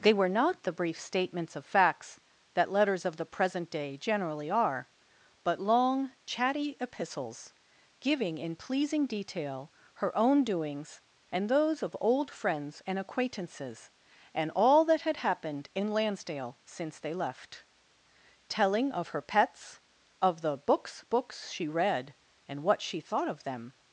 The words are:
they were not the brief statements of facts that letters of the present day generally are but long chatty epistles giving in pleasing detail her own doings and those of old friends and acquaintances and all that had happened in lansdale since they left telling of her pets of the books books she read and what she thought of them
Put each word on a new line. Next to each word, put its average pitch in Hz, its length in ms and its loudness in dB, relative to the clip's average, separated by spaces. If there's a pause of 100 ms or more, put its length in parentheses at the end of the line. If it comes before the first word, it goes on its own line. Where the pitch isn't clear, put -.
they 214 120 8
were 196 160 4
not 262 340 2
the 180 80 0
brief 165 280 -2
statements 180 560 -4
of 143 80 -8
facts - 560 2 (360)
that 175 160 2
letters 196 340 2
of 170 120 -2
the 165 80 -4
present 180 440 -2
day 143 280 -6
generally 156 520 -2
are 165 400 0 (540)
but 175 180 0
long 254 540 2 (120)
chatty 277 540 -2
epistles 156 720 -8 (460)
giving 226 400 -2
in 165 160 -6
pleasing 285 520 -2
detail 151 680 -6 (220)
her - 220 -2
own 262 280 4
doings 156 560 -4 (320)
and 202 180 0
those 302 320 2
of 170 160 -6
old 269 320 2
friends 151 560 -4
and 190 100 -2
acquaintances 185 960 -6 (420)
and 156 200 -2
all 269 320 6
that 320 160 4
had 320 160 -2
happened 156 580 -4
in 202 140 0
lansdale 185 760 -4
since - 360 -8
they 156 120 -4
left 160 520 -6 (840)
telling 214 460 0
of 170 160 -4
her 147 120 -4
pets - 600 0 (400)
of 170 220 2
the 151 140 0
books - 520 0
books - 420 -2
she 170 160 -4
read 151 480 0 (320)
and 143 160 -8
what 185 180 2
she - 200 -6
thought 285 260 -4
of 180 160 -8
them 123 300 -8 (200)